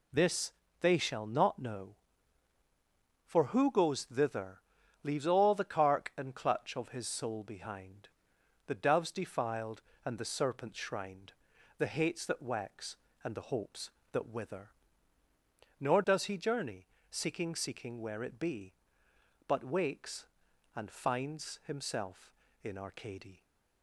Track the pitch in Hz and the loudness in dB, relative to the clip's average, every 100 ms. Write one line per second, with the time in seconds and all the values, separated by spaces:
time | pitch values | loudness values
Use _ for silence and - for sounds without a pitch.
0 | _ 127 175 - - _ _ _ 175 175 | _ 4 4 4 -4 _ _ _ 4 4
1 | - 117 107 127 190 - 123 101 95 107 | 2 -2 0 4 4 4 -6 -6 -10 -16
2 | _ _ _ _ _ _ _ _ _ _ | _ _ _ _ _ _ _ _ _ _
3 | _ _ _ 170 139 233 277 214 165 135 | _ _ _ 2 4 2 4 6 4 2
4 | - 120 143 110 95 95 _ _ _ _ | -4 2 2 0 -8 -14 _ _ _ _
5 | 147 147 151 185 208 202 196 165 147 143 | -4 -2 4 6 6 4 0 4 6 6
6 | - - 131 - 139 110 - 135 110 127 | 0 -8 -10 -2 0 0 -2 -8 -6 -6
7 | 113 - 120 110 101 101 98 98 95 101 | -6 -4 -4 -6 -8 -10 -10 -10 -12 -20
8 | - _ _ _ _ _ - 117 143 160 | -20 _ _ _ _ _ -8 0 4 4
9 | 165 - 175 - 117 113 110 110 _ _ | 2 -6 -4 -2 -2 -2 -4 -8 _ _
10 | 135 110 113 - 139 - 117 - - 113 | -6 -4 -6 0 0 0 -10 -8 -6 -6
11 | 95 95 98 _ _ _ - _ 123 117 | -6 -12 -20 _ _ _ -20 _ -2 2
12 | 160 - - - 127 113 95 - - - | 0 0 -4 -4 -2 -2 -4 -10 -14 -14
13 | _ _ 123 101 - 127 98 - - _ | _ _ -8 -6 -4 -4 -4 -12 -14 _
14 | _ 123 - 113 104 95 101 _ _ _ | _ -4 -4 -8 -8 -10 -14 _ _ _
15 | _ _ _ _ _ _ _ _ 139 185 | _ _ _ _ _ _ _ _ 4 4
16 | 196 190 - 196 220 240 143 92 - _ | 6 4 2 -2 0 -2 -2 -10 -18 _
17 | _ - 165 - 170 165 - 127 123 120 | _ -6 -4 -2 -4 -4 -6 -6 -10 -6
18 | 110 107 123 120 165 120 95 _ _ _ | -6 -4 -6 -4 -4 -4 -10 _ _ _
19 | _ _ _ _ - 139 131 175 156 - | _ _ _ _ 0 0 2 0 0 -2
20 | - - - _ _ _ _ - 104 - | -10 -12 -14 _ _ _ _ -10 -10 -2
21 | 139 123 139 156 - - - 143 - 120 | 0 0 -2 -8 -10 -12 -8 -8 -4 -4
22 | 95 - - _ _ _ 113 98 98 - | -4 -10 -20 _ _ _ -8 -8 -10 -10
23 | 113 95 98 90 _ _ _ _ | -10 -10 -12 -20 _ _ _ _